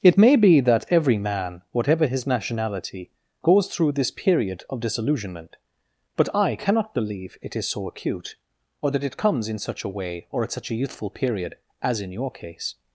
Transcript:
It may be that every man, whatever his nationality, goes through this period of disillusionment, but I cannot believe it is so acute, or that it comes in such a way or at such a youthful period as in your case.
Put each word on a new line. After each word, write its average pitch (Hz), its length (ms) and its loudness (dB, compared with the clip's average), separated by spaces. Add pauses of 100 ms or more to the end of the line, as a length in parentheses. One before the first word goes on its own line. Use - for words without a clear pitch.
It 185 160 8
may 240 200 8
be 180 240 8
that 120 300 2
every 151 260 4
man, 95 460 -4 (100)
whatever 147 340 2
his 127 180 -4
nationality, 110 840 -4 (320)
goes 190 240 4
through 151 260 0
this 135 180 -2
period 110 580 0
of 123 120 -6
disillusionment, 107 760 -4 (580)
but - 200 0
I 165 220 0
cannot 214 400 -2
believe 104 480 -6
it - 140 -8
is 110 120 -4
so 98 200 -6
acute, - 480 -6 (440)
or 147 100 0
that 135 140 -2
it 135 120 -6
comes 135 320 0
in 107 100 -4
such - 260 -8
a 107 40 -4
way 90 420 -6
or 123 140 -2
at - 80 -6
such - 180 -8
a 117 40 -2
youthful 113 360 -6
period 101 460 -4 (260)
as 123 180 0
in 92 120 -6
your 123 180 -6
case. - 460 -12 (180)